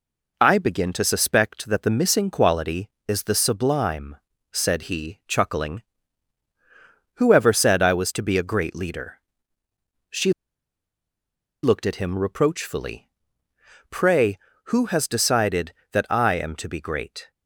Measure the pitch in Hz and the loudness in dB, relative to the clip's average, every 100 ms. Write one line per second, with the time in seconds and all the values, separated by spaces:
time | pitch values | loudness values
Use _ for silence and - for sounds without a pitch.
0 | _ _ _ _ 120 202 147 90 90 90 | _ _ _ _ 4 4 0 -2 -2 0
1 | 101 98 - 117 110 - - 104 - 110 | -2 0 2 2 0 -4 -4 -2 0 0
2 | 180 - 98 - 98 85 80 85 101 _ | 0 0 -2 2 2 4 -2 -6 -8 _
3 | - 101 - 104 - 104 131 147 104 78 | -4 -4 -2 0 0 0 0 0 -2 -4
4 | 71 73 _ _ _ - - 85 76 85 | -10 -18 _ _ _ -4 -2 -2 -4 -8
5 | 78 - _ - 98 78 76 95 _ _ | -8 -14 _ -2 -2 -2 -6 -8 _ _
6 | _ _ _ _ _ _ _ - - _ | _ _ _ _ _ _ _ -20 -20 _
7 | _ _ 247 175 117 104 120 95 92 90 | _ _ 6 6 6 4 4 4 4 2
8 | 92 - 104 92 92 107 80 82 90 87 | -2 -4 0 0 0 -4 -4 -6 -8 -8
9 | - - _ _ _ _ _ _ _ _ | -14 -18 _ _ _ _ _ _ _ _
10 | _ - 190 - _ _ _ _ _ _ | _ -2 -2 -2 _ _ _ _ _ _
11 | _ _ _ _ _ _ 135 104 101 - | _ _ _ _ _ _ 0 0 -2 -4
12 | 92 95 98 - 147 170 - 71 123 110 | -6 -2 -4 0 0 0 -8 -8 -8 -12
13 | _ _ _ _ _ _ _ - _ - | _ _ _ _ _ _ _ -20 _ -2
14 | 180 170 110 101 _ _ - 233 240 165 | 2 4 2 -2 _ _ -4 -2 0 -2
15 | - 117 - 123 104 90 85 _ _ 104 | -2 -2 0 2 2 0 -4 _ _ -4
16 | - 117 117 87 80 78 87 80 - 73 | 0 0 2 0 -4 -8 -10 -10 -6 -8
17 | - - - _ | -8 -16 -20 _